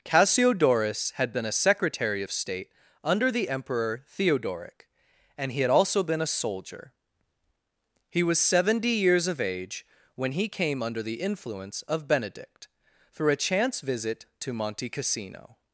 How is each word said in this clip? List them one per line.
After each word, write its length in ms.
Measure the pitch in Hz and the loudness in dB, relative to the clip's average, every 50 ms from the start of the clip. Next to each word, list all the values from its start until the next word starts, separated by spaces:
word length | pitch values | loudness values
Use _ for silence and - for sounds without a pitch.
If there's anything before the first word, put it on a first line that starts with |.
| _ | _
Cassiodorus 1080 | - - 160 196 196 - - 247 247 247 180 156 131 123 113 107 107 107 - - - | 4 6 6 6 6 4 4 4 4 4 6 4 4 6 4 2 0 -2 -4 -6 -8
had 200 | - - 131 120 | -2 -2 -2 -2
been 140 | 107 127 113 | 0 -4 -2
a 60 | 110 | -2
secretary 720 | 104 - - 190 202 - 190 160 - - 127 110 104 98 | -2 2 2 2 2 2 0 -4 -2 -2 -2 -2 0 -2
of 100 | 98 - | -4 -4
state 400 | - - - - 92 92 92 _ _ _ _ _ _ _ - | -6 -8 -6 -4 -6 -6 -8 _ _ _ _ _ _ _ 0
under 260 | 147 180 208 240 262 | 0 2 2 2 0
the 200 | 214 240 214 - | 0 0 -2 -2
Emperor 540 | 135 131 127 - 131 117 113 113 110 127 _ | -4 -6 -4 -4 -4 -2 -2 -2 -4 -6 _
Theodoric, 800 | _ - - 196 180 151 127 110 101 90 85 87 - _ _ - _ _ _ _ _ _ _ _ _ _ | _ -4 0 2 2 2 2 0 -4 -6 -6 -10 -14 _ _ -20 _ _ _ _ _ _ _ _ _ _
and 140 | - 139 135 | -8 -6 -4
he 100 | 120 139 | -2 0
had 80 | 131 123 | 2 4
also 340 | 127 160 196 - - 208 185 | 6 4 4 4 0 -2 0
been 180 | 156 165 156 | 0 0 -2
a 40 | 160 | -2
soldier. 680 | 147 - - - 113 98 95 95 - - - - - _ _ _ _ _ _ _ _ _ _ _ _ _ _ _ _ _ _ _ _ _ _ _ _ | -4 -4 -4 -4 -4 -4 -6 -10 -12 -16 -16 -16 -20 _ _ _ _ _ _ _ _ _ _ _ _ _ _ _ _ _ _ _ _ _ _ _ _
He 140 | - 170 175 | 0 0 2
was 160 | 170 170 160 | 2 2 0
seventy 500 | - - 185 175 180 202 226 233 208 240 | 2 4 4 4 4 4 0 2 0 0
years 380 | 233 220 190 180 180 175 160 | 0 4 4 4 4 4 2
of 120 | 185 170 135 | -2 -2 -2
age 460 | 113 95 92 90 92 95 - - - _ _ _ _ _ _ | -2 -2 -2 -4 -6 -8 -10 -14 -14 _ _ _ _ _ _
when 160 | - 131 131 | -4 -4 -2
he 160 | 135 165 220 | -2 -2 -4
came 340 | 214 - - 185 156 143 131 | -4 -2 -4 -2 -2 -2 -2
under 200 | 113 117 113 113 | -4 -4 -4 -4
the 200 | 107 110 117 - | -4 -4 -4 -4
influence 600 | 165 196 208 - - 120 107 95 95 98 - - - | -4 -4 -4 -6 -6 -8 -8 -8 -8 -10 -10 -14 -6
of 240 | - 151 160 151 | -4 -4 -4 0
Benedict, 600 | 135 151 135 113 101 - - - _ _ _ - _ _ _ _ _ _ _ _ _ | 0 0 0 0 -4 -8 -12 -16 _ _ _ -20 _ _ _ _ _ _ _ _ _
through 180 | _ - 156 151 | _ 0 2 2
a 60 | 143 | 2
chance 460 | 143 - - 185 190 226 262 247 - | 2 0 0 2 2 0 0 -2 -4
visit 440 | - 131 127 117 107 110 113 _ - _ _ _ | -4 -4 -4 -2 -2 -4 -6 _ -10 _ _ _
to 120 | - 135 | -8 -6
Monte 380 | 120 113 107 107 104 - 131 117 | -4 -2 -4 -4 -4 -6 -8 -6
Cassino. 680 | - 147 127 - - 117 101 92 - - - - - _ _ _ | -6 -6 -4 -4 -4 -4 -6 -10 -14 -16 -18 -20 -20 _ _ _